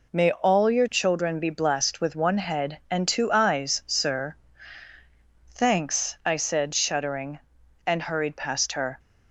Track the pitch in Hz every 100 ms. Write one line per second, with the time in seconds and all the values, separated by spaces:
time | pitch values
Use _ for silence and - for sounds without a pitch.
0 | _ 170 175 - 185 190 220 240 247 -
1 | 190 175 170 165 165 156 160 139 - -
2 | 160 156 165 196 175 151 143 147 - 180
3 | 180 - 233 214 220 143 139 - - -
4 | 151 131 143 - _ - - - - -
5 | - _ _ _ - - 247 190 143 -
6 | - - 170 156 - 160 147 151 - 147
7 | 143 139 139 147 _ _ - _ - 170
8 | 160 160 151 - 151 131 - 151 131 135
9 | _ _ _